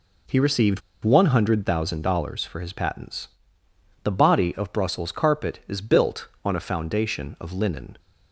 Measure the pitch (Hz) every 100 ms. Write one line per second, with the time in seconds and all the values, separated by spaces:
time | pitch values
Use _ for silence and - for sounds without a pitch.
0 | _ _ - 131 143 139 107 98 _ _
1 | 110 143 185 120 104 107 95 82 80 80
2 | 87 90 71 - - 82 87 - 85 -
3 | - - - _ _ _ _ _ _ _
4 | - 95 156 151 87 - 98 107 92 -
5 | 85 - 156 151 90 - - 98 110 151
6 | 80 - - _ 101 90 - 87 80 104
7 | 110 - 71 - 85 92 104 71 60 -
8 | _ _ _